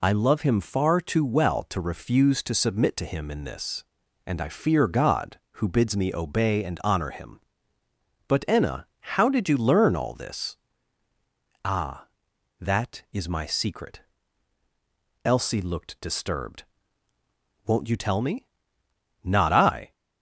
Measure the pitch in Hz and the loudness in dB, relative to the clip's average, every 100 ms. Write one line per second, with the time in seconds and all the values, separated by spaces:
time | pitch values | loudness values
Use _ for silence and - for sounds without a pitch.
0 | 92 104 120 147 151 107 - 131 151 175 | 4 4 2 2 2 2 0 0 2 0
1 | - 165 139 127 135 62 - 98 85 82 | 0 0 2 2 2 0 -4 -4 -4 -6
2 | - 123 139 135 - 113 117 98 131 - | 0 4 4 2 -2 -2 0 0 0 -2
3 | 85 82 73 73 69 - - - _ _ | -8 -6 -6 -8 -8 -10 -10 -12 _ _
4 | _ _ - 85 76 - 156 156 110 123 | _ _ -8 -6 -6 -4 2 4 4 2
5 | 143 65 50 - _ - 104 113 117 101 | 2 0 -4 -18 _ -4 0 2 2 2
6 | 92 85 80 110 113 104 90 85 104 95 | -2 -2 -4 0 0 0 -2 -4 0 0
7 | 71 - 57 - _ _ _ _ _ _ | 0 -8 -16 -18 _ _ _ _ _ _
8 | _ _ _ 135 - 226 107 67 - _ | _ _ _ -2 2 2 2 -2 -12 _
9 | - - 240 269 180 139 117 180 208 85 | -6 0 2 2 2 2 4 6 4 2
10 | 58 58 50 - - - _ _ _ _ | -4 -10 -12 -10 -12 -14 _ _ _ _
11 | _ _ _ _ _ _ 95 95 71 69 | _ _ _ _ _ _ -4 -2 -4 -10
12 | - _ _ _ _ _ 95 98 120 - | -20 _ _ _ _ _ -2 -2 -2 -14
13 | _ 101 85 82 78 - 110 - - - | _ -8 -4 -6 -4 -4 -6 -6 -14 -16
14 | _ _ _ _ _ _ _ _ _ _ | _ _ _ _ _ _ _ _ _ _
15 | _ _ 120 123 - 110 90 85 - - | _ _ 0 2 2 -4 -2 -6 -8 -12
16 | 82 - - 76 55 - - _ _ _ | -8 -8 -4 -6 -6 -14 -20 _ _ _
17 | _ _ _ _ _ _ - 104 90 113 | _ _ _ _ _ _ -2 -2 0 -4
18 | - 95 131 240 _ _ _ _ _ _ | 0 0 -2 -6 _ _ _ _ _ _
19 | _ _ 90 98 80 101 196 - - _ | _ _ 0 2 4 4 4 0 -14 _
20 | _ _ | _ _